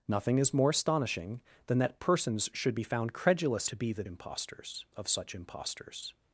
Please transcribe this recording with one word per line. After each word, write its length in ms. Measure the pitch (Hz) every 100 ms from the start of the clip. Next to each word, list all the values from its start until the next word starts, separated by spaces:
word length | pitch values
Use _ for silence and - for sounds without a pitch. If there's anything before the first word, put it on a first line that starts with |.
| -
Nothing 320 | 104 120 131
is 140 | 135
more 180 | 139 139
astonishing 680 | 156 - 156 123 - 87 120 _ - -
than 100 | 127
that 220 | 127 -
persons 500 | - 175 - 110 -
should 220 | - 131
be 80 | 117
found 300 | 107 120 113
credulous 560 | - 180 180 156 107 -
to 80 |
be 180 | 107 117
the 100 | 107 101
impostors 800 | 87 - - - - - - -
of 180 | - 95
such 260 | - 90
impostors. 800 | 92 87 71 - - - - - - _